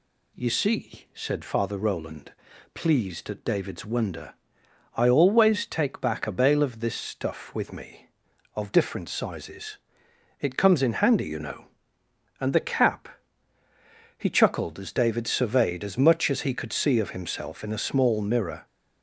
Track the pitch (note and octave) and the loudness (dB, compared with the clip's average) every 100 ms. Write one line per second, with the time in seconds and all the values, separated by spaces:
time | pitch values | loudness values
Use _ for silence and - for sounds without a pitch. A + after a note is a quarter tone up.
0 | _ _ _ - B2 - G3+ A3+ - - | _ _ _ -4 -2 0 0 0 -4 -20
1 | _ - - F2+ - B2 G2 G2+ G#2+ F2+ | _ -14 -4 -4 0 0 0 0 0 0
2 | D#2 D#2 - _ _ - - - D#3+ C#3+ | -6 -12 -14 _ _ -20 -20 -4 2 2
3 | G2 E2+ - G2+ - G#2 F#2+ F2 G#2 A#2+ | 0 -6 -8 -6 -2 -2 -4 -8 -4 -2
4 | G#2+ D2+ D2 _ _ _ _ _ _ - | 0 -4 -12 _ _ _ _ _ _ 0
5 | B2 B2+ F#3 A3+ A3 G#3 - - C#3+ - | 4 6 6 6 4 2 -4 -4 -4 -2
6 | B2 A2 - F#2 C3 D3 C#3+ A2+ A#2 - | -4 -2 -4 2 4 4 0 0 -4 -4
7 | - - G2+ - - A2+ G2+ F2+ - - | -12 -6 -6 -6 -8 -6 -6 -8 -12 -18
8 | _ _ _ _ _ - G#2 F3 - G#2+ | _ _ _ _ _ -8 2 2 2 -6
9 | E2+ - F#2+ E2 - - - - _ _ | -8 -8 -6 -8 -12 -12 -14 -16 _ _
10 | _ _ _ _ C#3 - F#3+ D#3 B2+ A2 | _ _ _ _ -4 4 4 6 2 4
11 | A3 G#3 F2 D2+ D2 - - _ _ _ | 4 4 0 -4 -6 -10 -16 _ _ _
12 | _ _ _ _ C3 C4 - - B3 - | _ _ _ _ 0 0 -2 2 2 2
13 | - - _ _ _ _ _ _ _ - | -18 -20 _ _ _ _ _ _ _ -20
14 | - _ G3 - A3+ - F2 D#2+ F#2+ - | -20 _ -2 4 4 4 -6 -6 -6 2
15 | A#2 A2+ A2+ - A#2+ B2+ G2 F2 G2+ F#2 | 2 2 -4 -2 2 4 2 0 -6 2
16 | D3 D#3+ - C3 C#3 B2+ A2+ - D3+ A#2+ | 4 4 0 -2 -2 -4 -6 -2 2 2
17 | G2 F#2+ F2 - D2+ - G#2+ G#2+ - C3+ | 0 -6 -8 -8 -10 -8 -6 -6 -2 2
18 | B2+ G#2+ G2+ A#2+ F2 D#2 - _ _ _ | 2 2 0 0 -2 -6 -14 _ _ _